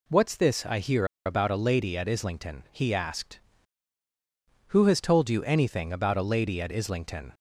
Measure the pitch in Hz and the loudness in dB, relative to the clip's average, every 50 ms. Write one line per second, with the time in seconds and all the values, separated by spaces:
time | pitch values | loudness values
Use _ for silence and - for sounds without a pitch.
0 | _ _ 156 190 220 - - - 180 147 120 - - - 113 107 90 - 135 120 | _ _ 2 2 2 2 0 2 2 2 2 0 -4 -4 -4 -4 -2 0 0 0
1 | 98 95 _ _ _ 95 87 107 101 104 98 98 110 123 127 127 113 95 87 87 | 0 -2 _ _ _ -2 0 0 0 2 0 0 2 2 2 2 0 -2 -4 -4
2 | 90 101 117 110 - 98 85 80 - 85 73 65 - _ _ - 135 120 101 95 | -4 -4 -4 -4 -4 -6 -6 -6 -10 -12 -12 -12 -16 _ _ -4 -2 -2 -2 -2
3 | 87 80 80 - - _ - - _ _ _ _ _ _ _ _ _ _ _ _ | -4 -6 -8 -10 -12 _ -18 -20 _ _ _ _ _ _ _ _ _ _ _ _
4 | _ _ _ _ _ _ _ _ _ _ _ _ _ _ - 196 208 202 180 - | _ _ _ _ _ _ _ _ _ _ _ _ _ _ 4 6 6 6 4 2
5 | - - 170 165 147 123 117 107 - 131 151 160 139 110 - 98 82 82 90 90 | 2 4 4 4 4 2 0 0 0 0 2 2 2 0 0 -6 -6 -6 -4 -2
6 | 104 101 101 95 95 101 113 113 113 101 95 87 85 87 - 113 107 - 95 85 | 0 0 0 0 0 0 0 0 0 -2 -2 -4 -6 -4 -4 -6 -4 -4 -6 -6
7 | 80 - - 80 69 64 - _ | -6 -8 -10 -10 -10 -12 -16 _